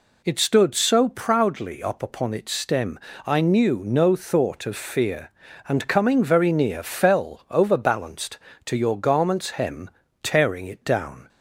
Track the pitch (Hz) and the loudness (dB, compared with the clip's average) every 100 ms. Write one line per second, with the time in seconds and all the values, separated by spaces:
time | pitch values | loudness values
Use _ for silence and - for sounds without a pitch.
0 | _ _ - - - 214 190 - - 226 | _ _ -6 -2 4 4 4 2 2 4
1 | 254 - - 226 214 139 98 71 98 - | 2 -2 0 2 2 -2 -10 -6 -6 -6
2 | 110 - 120 110 - - - 139 107 80 | -10 -4 -4 -4 -6 -8 -2 -2 -2 -8
3 | - - - 151 165 202 226 107 101 131 | -16 -12 -2 0 4 4 2 0 0 2
4 | 175 180 - 170 117 - 117 107 - - | 4 2 0 0 0 -2 -10 -10 -6 -2
5 | 113 78 78 _ - - - 139 - 202 | -2 -4 -12 _ -20 -20 -4 -4 0 0
6 | 214 269 151 170 175 160 123 85 - - | 2 2 4 4 4 2 0 -2 -10 0
7 | 185 190 80 78 _ 147 202 165 120 110 | 2 2 -2 -12 _ 0 2 2 2 -2
8 | 82 80 - - - - - 120 117 107 | -6 -12 -12 -14 -20 -18 -6 0 0 0
9 | 135 143 175 190 - - 95 71 92 _ | 2 2 2 -2 -4 -6 -6 -6 -14 _
10 | _ _ - 156 135 90 92 104 - 113 | _ _ 0 2 2 -2 -10 -10 -2 -2
11 | 73 65 - _ | -2 -16 -20 _